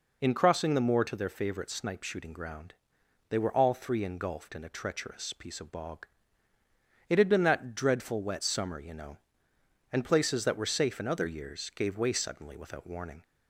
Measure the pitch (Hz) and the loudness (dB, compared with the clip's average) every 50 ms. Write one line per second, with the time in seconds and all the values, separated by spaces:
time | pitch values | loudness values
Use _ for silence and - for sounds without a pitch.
0 | _ _ _ _ 139 131 123 - - 180 170 - - 160 147 135 120 120 120 117 | _ _ _ _ 0 0 4 6 6 6 6 4 2 2 2 2 4 4 4 4
1 | 113 - - 101 101 95 - - 104 101 95 92 87 - - - - 90 95 92 | 2 2 -2 -4 -4 -6 -2 -2 -2 -2 -2 -4 -6 -6 -6 -6 -4 -6 -6 -6
2 | - - - 92 82 80 80 87 82 82 78 78 80 90 - _ _ _ _ _ | -8 -8 -8 -8 -8 -10 -10 -8 -8 -8 -8 -10 -12 -16 -18 _ _ _ _ _
3 | _ _ _ _ _ _ 110 110 110 110 - 131 135 127 123 - - - 123 113 | _ _ _ _ _ _ 0 2 2 4 4 6 4 4 4 0 -2 -2 -2 0
4 | 101 95 90 87 98 92 80 78 - - - 80 78 82 - - - 98 - - | 0 -2 -4 -2 -4 -4 -4 -6 -10 -12 -12 -12 -10 -10 -10 -6 -6 -4 -4 -4
5 | - - - - - - - _ - - - - 82 76 - 85 80 80 87 - | -10 -10 -10 -8 -8 -8 -8 _ -12 -12 -10 -10 -12 -10 -8 -8 -8 -8 -8 -10
6 | - _ _ _ _ _ _ _ _ _ _ _ _ _ _ _ _ _ _ _ | -14 _ _ _ _ _ _ _ _ _ _ _ _ _ _ _ _ _ _ _
7 | _ _ 170 185 208 190 208 190 175 165 147 - - 127 113 - 135 135 127 123 | _ _ 6 6 6 6 6 6 6 6 4 4 0 -10 -6 0 2 4 2 2
8 | - - 117 107 98 101 95 85 - - - - 98 92 82 73 71 82 82 78 | 0 -4 -4 -2 -2 -2 -4 -2 -2 -2 0 0 -2 -2 -4 -6 -8 -10 -10 -10
9 | 76 71 73 - _ _ _ _ _ _ _ _ _ _ _ _ _ _ - 131 | -10 -12 -12 -16 _ _ _ _ _ _ _ _ _ _ _ _ _ _ -2 -2
10 | 123 - 170 156 151 - 143 120 110 123 - 110 107 - - - 151 123 - - | 2 4 4 4 4 4 0 2 2 0 0 2 0 -2 2 2 2 2 2 -2
11 | 98 120 170 - 87 82 80 78 71 69 71 - - - _ - 107 101 98 101 | -2 -2 0 0 -2 -2 -2 -6 -8 -10 -10 -10 -10 -12 _ -2 -2 -2 0 0
12 | 117 127 - - - - - - 76 73 69 69 80 - - 73 - - 87 87 | 0 2 2 0 -2 -2 -6 -10 -12 -14 -12 -14 -12 -12 -12 -12 -10 -8 -8 -8
13 | 87 82 73 80 _ _ _ _ _ | -8 -8 -10 -14 _ _ _ _ _